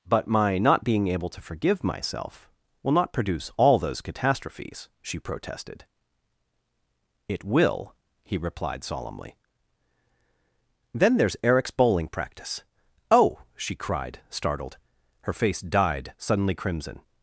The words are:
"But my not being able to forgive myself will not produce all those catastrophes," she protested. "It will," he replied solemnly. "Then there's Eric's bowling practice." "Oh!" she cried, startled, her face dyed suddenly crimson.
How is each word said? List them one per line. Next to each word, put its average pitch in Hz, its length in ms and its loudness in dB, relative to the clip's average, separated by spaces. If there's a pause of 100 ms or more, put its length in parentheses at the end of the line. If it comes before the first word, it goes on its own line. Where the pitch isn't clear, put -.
"But 107 200 2
my 104 300 2
not 123 260 4
being 104 240 2
able 90 220 -2
to - 120 -12
forgive 170 420 -2
myself - 680 -6 (340)
will 131 80 0
not 170 220 2
produce 95 440 -2
all 123 220 6
those 76 220 -4
catastrophes," - 880 -6 (120)
she - 180 -8
protested. - 640 -10 (1400)
"It 92 160 -6
will," 98 520 0 (280)
he - 140 -4
replied 76 460 -6
solemnly. 55 520 -10 (1600)
"Then 214 240 4
there's 117 260 4
Eric's 127 280 4
bowling 98 360 4
practice." - 560 -8 (460)
"Oh!" - 320 6 (140)
she - 200 -6
cried, 67 440 -4 (100)
startled, 69 480 -4 (440)
her 98 120 -4
face 101 280 -2
dyed 82 560 0
suddenly 98 380 0
crimson. - 460 -6 (220)